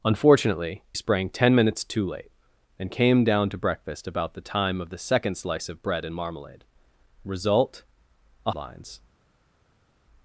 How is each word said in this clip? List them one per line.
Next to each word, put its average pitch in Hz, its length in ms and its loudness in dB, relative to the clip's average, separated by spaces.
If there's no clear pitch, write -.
Unfortunately, 107 800 2
sprang 95 360 -2
ten 127 260 4
minutes 110 280 2
too 101 240 -4
late, - 240 -12
and 95 140 -8
came 123 320 4
down 104 260 2
to 101 80 -8
breakfast 82 500 -6
about 85 260 -4
the 92 80 -14
time 95 380 -4
of 82 100 -10
the 87 80 -12
second 110 380 -2
slice 82 340 -8
of - 120 -14
bread 85 240 -4
and 82 80 -8
marmalade. 82 500 -10
Result, 101 600 0
a 107 100 0
lines. - 460 -14